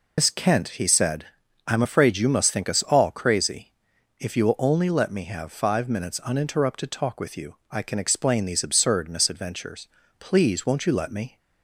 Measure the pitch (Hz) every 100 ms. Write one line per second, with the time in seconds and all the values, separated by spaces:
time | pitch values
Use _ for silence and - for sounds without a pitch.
0 | _ - - - - 123 - - 90 -
1 | 87 78 - _ _ _ - 113 120 -
2 | 135 95 120 123 - 107 92 85 - 143
3 | 90 - 127 104 - - - _ _ _
4 | _ _ 120 123 110 - 131 160 180 165
5 | 110 101 85 95 80 - 107 107 123 104
6 | 90 - - 131 147 156 135 - 143 -
7 | 135 - 95 - 73 - _ 110 - 104
8 | 95 - 135 117 95 87 78 - 127 101
9 | 80 85 - 90 92 90 - 85 - _
10 | _ _ - 190 143 87 - 135 - 113
11 | 80 101 117 _ _ _